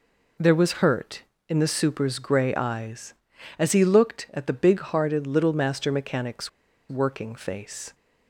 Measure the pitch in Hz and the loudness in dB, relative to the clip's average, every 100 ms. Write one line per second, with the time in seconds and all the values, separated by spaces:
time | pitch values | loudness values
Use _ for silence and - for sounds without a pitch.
0 | _ _ _ _ 170 160 175 - 170 110 | _ _ _ _ 4 4 2 2 2 2
1 | - - _ _ _ 156 151 - 156 139 | -4 -18 _ _ _ 0 0 0 -2 0
2 | 139 127 - 139 131 - 123 113 113 117 | -4 -4 0 0 2 -2 -4 -6 -10 -14
3 | - _ _ _ - - 160 202 185 202 | -18 _ _ _ -20 -4 2 4 6 6
4 | 226 - - - 139 127 180 190 - 160 | 4 -4 -12 -8 -6 2 4 4 0 -2
5 | 156 151 139 147 165 156 135 135 143 139 | 0 -2 0 2 2 0 -2 -2 -2 -2
6 | 135 131 123 - - _ _ _ _ 131 | -2 -6 -6 -10 -16 _ _ _ _ -2
7 | 135 135 113 113 - 98 104 - - _ | -2 -2 -12 -8 -8 -10 -12 -16 -16 _
8 | _ _ | _ _